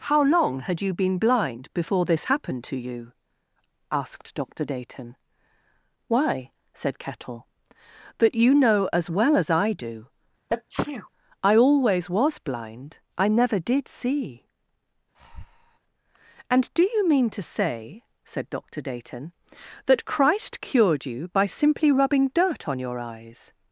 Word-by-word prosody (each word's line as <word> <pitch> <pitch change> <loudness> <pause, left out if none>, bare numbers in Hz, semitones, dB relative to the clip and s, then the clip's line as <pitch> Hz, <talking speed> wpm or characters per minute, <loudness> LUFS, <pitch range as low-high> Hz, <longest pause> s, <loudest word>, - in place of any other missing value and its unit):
"How 295 0 +4
long 280 - +2
had 175 +5 -4
you 195 -2 -2
been 185 0 0
blind 190 - 0
before 180 +1 0
this 165 -3 +1
happened 260 - -2
to 135 - -5
you?" 120 -1 -9 0.8
asked - - -5
Doctor 155 - -6
Dayton. 125 -2 -9 0.9
"Why," 235 - 0 0.2
said - - -4
Kettle, 120 -2 -11 0.7
"that 225 - +4
you 240 +4 +5
know 220 -8 +4
as 175 0 0
well 230 - +3
as 185 - +1
I 200 +7 +2
do. 115 - -10 1.4
I 205 +3 +5
always 235 - +4
was 270 - +1
blind 125 +1 -9 0.2
I 195 - +3
never 225 0 +2
did 250 +10 -1
see." 250 - -3 2.0
"And 255 0 +2
do 340 - +3
you 405 +1 +2
mean 270 -7 +4
to 200 -2 -6
say," 120 - -3 0.2
said - - -7
Doctor - - -8
Dayton, 125 +3 -9 0.5
"that - - +3
Christ 310 +8 +2
cured 185 - +2
you 130 +6 -7
by 195 +2 +2
simply 295 - +3
rubbing 275 0 +3
dirt 345 - 0
on 135 -3 -3
your 125 -1 -5
eyes?" 115 -1 -10
195 Hz, 135 wpm, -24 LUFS, -, 2.0 s, you